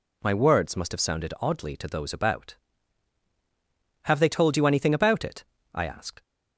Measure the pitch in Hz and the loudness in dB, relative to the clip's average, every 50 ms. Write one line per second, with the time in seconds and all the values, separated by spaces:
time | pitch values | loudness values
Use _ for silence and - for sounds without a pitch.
0 | _ _ _ _ - 107 101 101 127 156 151 110 85 - - 95 87 - - - | _ _ _ _ -2 -2 0 2 4 4 4 4 2 0 -4 -6 -6 -6 -4 -4
1 | - - 82 82 80 82 - - - 139 170 - - 76 69 - - 76 - 78 | -4 -4 -2 -4 -4 -8 -8 -4 -4 -4 -4 -4 -8 -10 -10 -10 -10 -8 -6 -6
2 | 73 71 - 71 - 110 - 58 - - - _ _ _ _ _ _ _ _ _ | -6 -8 -6 -2 0 -2 -2 -2 -8 -20 -20 _ _ _ _ _ _ _ _ _
3 | _ _ _ _ _ _ _ _ _ _ _ _ _ _ _ _ _ _ _ _ | _ _ _ _ _ _ _ _ _ _ _ _ _ _ _ _ _ _ _ _
4 | _ - 156 143 165 151 - - 170 156 139 151 147 143 143 139 - 156 151 147 | _ 0 2 4 4 2 4 2 2 2 4 4 4 4 2 2 2 2 2 4
5 | 214 214 226 - - - - - - _ _ _ _ _ - 85 90 73 65 69 | 2 2 2 0 -4 -10 -12 -14 -20 _ _ _ _ _ -6 -6 -6 -6 -6 -10
6 | - - _ - _ _ _ _ _ _ _ | -16 -16 _ -16 _ _ _ _ _ _ _